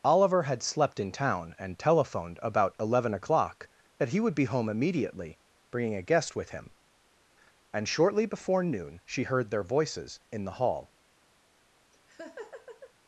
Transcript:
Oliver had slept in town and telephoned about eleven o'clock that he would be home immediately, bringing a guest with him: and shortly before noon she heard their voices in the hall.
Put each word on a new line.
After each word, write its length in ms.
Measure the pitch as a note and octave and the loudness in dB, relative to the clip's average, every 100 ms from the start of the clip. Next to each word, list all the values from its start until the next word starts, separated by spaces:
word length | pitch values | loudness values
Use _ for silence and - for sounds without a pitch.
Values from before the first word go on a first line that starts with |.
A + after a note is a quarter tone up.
Oliver 380 | C3+ E3+ G3 F#3 | 6 6 6 4
had 220 | C#3+ B2 | 0 -2
slept 360 | - D3+ C#3+ - | -2 0 0 0
in 120 | G2 | -6
town 420 | - C#3 F#2 E2+ - | -2 -2 -2 -6 -10
and 180 | F#2+ F2+ | -10 -2
telephoned 640 | D3 E3 B2+ G2+ E2+ E2+ | 4 4 4 -4 -8 -6
about 340 | A2+ A2 F#2+ - | 0 2 2 0
eleven 340 | A2 A#2+ A#2+ | 2 2 2
o'clock 560 | G2 - D#3 F#2+ - - _ _ _ | -4 2 2 2 -6 -20 _ _ _
that 100 | B2+ | -2
he 100 | F3 | 0
would 140 | A#3 | 0
be 120 | D3+ | 0
home 220 | B2+ C3 A2 | 0 0 0
immediately, 720 | G#2+ D#3 F3 G2+ F#2 E2 - _ _ _ | 0 0 0 -2 -6 -12 -14 _ _ _
bringing 240 | B2 A#2 | -4 -2
a 80 | G2+ | -4
guest 340 | F2 E3 - A2 | 2 2 2 -8
with 140 | E2+ | -8
him: 220 | D#2+ A1 - _ _ _ _ _ _ _ _ _ | -12 -14 -20 _ _ _ _ _ _ _ _ _
and 160 | G#2+ G#2 | -4 -2
shortly 360 | - F3+ G3+ | 4 4 4
before 380 | A3 G3 - F#3 | -2 -4 0 0
noon 380 | F3 A2 D2+ F2+ | 0 -2 -6 -12
she 200 | - - | -8 -4
heard 280 | A#2+ C3 A#2 | 0 0 0
their 140 | A2 | -2
voices 560 | F#2 C3+ D#3 - - - _ | 0 0 0 -6 -12 -16 _
in 140 | A2 | -8
the 100 | F#2+ | -8
hall. 380 | F2 B2 D2+ - _ _ _ _ _ _ _ _ _ _ _ _ - D#4+ - A4+ C5+ - A4 B4 _ | 0 0 0 -8 _ _ _ _ _ _ _ _ _ _ _ _ -18 -16 -14 -16 -16 -20 -20 -20 _